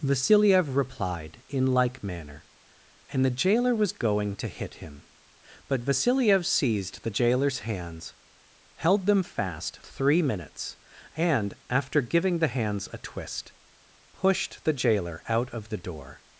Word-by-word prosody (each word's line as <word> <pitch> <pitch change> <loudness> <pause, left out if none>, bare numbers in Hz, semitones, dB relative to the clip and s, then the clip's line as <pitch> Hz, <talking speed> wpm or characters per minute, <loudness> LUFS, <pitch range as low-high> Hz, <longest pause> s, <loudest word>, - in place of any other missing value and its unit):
Vasiliev 180 +3 +5
replied 95 - -3
in 130 -2 0
like 125 -1 +1
manner, 80 -7 -8 0.7
and 130 - +2
the 130 - +4
jailer 210 - +3
was 210 -4 +2
going 105 -3 -1
to - - -4
hit - - -8
him, 75 -2 -13 0.6
but 135 -3 0
Vasiliev 195 - +3
seized 110 - 0
the 115 - -2
jailer's 125 +5 +2
hands, 85 -6 -7 0.6
held 185 +3 +2
them 205 -1 +5
fast 95 - -5
three 145 +5 +2
minutes, 105 - -4 0.4
and, 140 - +1
after 135 +3 +2
giving 170 +7 +1
the 160 - +3
hands 110 -6 -2
a - - -6
twist, - - -8 0.6
pushed 190 0 0
the 155 - +2
jailer 100 - 0
out 115 +2 0
of 110 -3 -7
the 110 - -4
door. 75 -7 -10
125 Hz, 140 wpm, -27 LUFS, 100-165 Hz, 0.7 s, Vasiliev